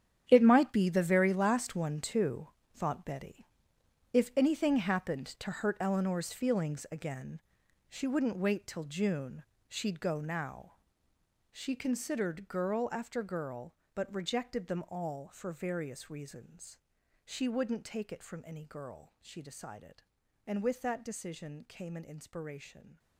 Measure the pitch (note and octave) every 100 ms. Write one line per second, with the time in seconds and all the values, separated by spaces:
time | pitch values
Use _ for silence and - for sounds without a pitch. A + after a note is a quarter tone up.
0 | _ _ - B3 A3+ B3 D4+ G#3+ F#3 F3+
1 | E3+ F#3 F#3+ F#3+ G3 A#3+ - F3 D#3+ D3+
2 | - A3+ E3+ B2 D#3 _ _ - D#3+ C#3+
3 | - C#3 - - - _ _ _ _ _
4 | _ B3 A#3+ - C#4 D#4 D#4 C4+ F3+ F#3
5 | - C#3 C#3 - - - G#3+ - F#3+ G3
6 | F#3+ F3 E3 - B3+ A3 D#3 D3 - D#3+
7 | D#3+ C3 C#3+ D#3 _ _ _ _ _ -
8 | C4+ C#4+ B3+ F#3+ G3 G3+ - E3+ D3 D#3
9 | G#3 D#3 B2+ D3 - _ _ - G#3+ E3+
10 | F#3 D3+ D3+ E3+ C3+ - - _ _ _
11 | _ _ _ _ _ - - C4 C4 A#3+
12 | - C#4 F#3 D#3+ G3 F#3 F#3 G#3+ A#3+ A3+
13 | A#3 A#3+ G3 F3+ C#3 B2 C#3+ _ _ -
14 | F#3+ G3 F3 A#3+ B3 A#3+ F3 F3+ - F3+
15 | E3+ C#3 C#3 - F#3+ D#3+ F3+ F3 D3 B2
16 | - D3 C#3+ B2+ - E3+ - - _ _
17 | _ _ - - B3+ A#3 A3+ A3+ - A3
18 | G#3 F#3+ - E3 D#3+ D#3+ D3+ D3 C3+ E2
19 | D2+ _ - F3 C#3 - D3+ G#2+ - -
20 | _ _ _ _ - G#3 A3+ B3 B3 B3
21 | A#3 - F3+ E3 D#3 D3 - - F3 E3+
22 | E3 D#3 - E3+ D#3 C#3+ - - - D#3
23 | _